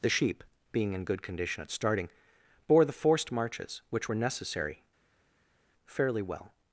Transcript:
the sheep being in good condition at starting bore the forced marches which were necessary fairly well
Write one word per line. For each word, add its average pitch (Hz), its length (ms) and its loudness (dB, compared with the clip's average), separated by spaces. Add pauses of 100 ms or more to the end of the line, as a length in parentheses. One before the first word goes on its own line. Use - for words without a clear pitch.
the - 80 2
sheep - 340 0 (280)
being 104 220 0
in 95 120 -6
good 95 160 -2
condition 87 400 -4
at 78 80 -12
starting 107 400 0 (580)
bore 156 180 10
the 139 80 -6
forced - 380 2
marches - 580 -4
which - 200 -4
were 117 80 -2
necessary 107 720 -4 (1000)
fairly 127 360 -2
well 92 320 -8 (200)